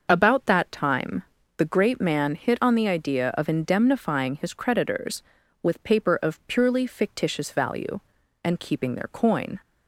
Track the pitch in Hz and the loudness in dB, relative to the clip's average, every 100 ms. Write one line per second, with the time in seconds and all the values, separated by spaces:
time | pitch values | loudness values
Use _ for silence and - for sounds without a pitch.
0 | - 175 208 262 - 180 - - 143 131 | 2 4 4 4 2 2 0 -2 0 0
1 | - - - _ _ - 160 185 208 - | -2 -8 -10 _ _ -4 0 2 2 2
2 | 180 151 147 147 - 240 247 233 214 170 | 0 0 0 -2 -2 2 2 2 2 -2
3 | 147 135 127 - 156 160 160 190 247 269 | -2 0 0 -2 -2 -2 2 2 4 2
4 | - 143 131 143 175 - - 214 151 - | 0 -2 -2 -4 -8 -6 -2 0 0 -4
5 | - - _ _ _ _ 175 - - 220 | -6 -10 _ _ _ _ -4 -4 0 0
6 | 185 170 160 - - - 247 254 254 - | 2 0 0 -4 -4 0 2 0 -4 -4
7 | 208 - 156 - 143 - 120 - - 202 | -4 -2 -4 -4 -4 -2 -2 -4 -8 -10
8 | _ _ _ _ 175 175 - 151 127 120 | _ _ _ _ -4 -4 -4 -4 -4 -6
9 | - - 226 160 - 196 _ _ | -10 0 2 2 -4 -12 _ _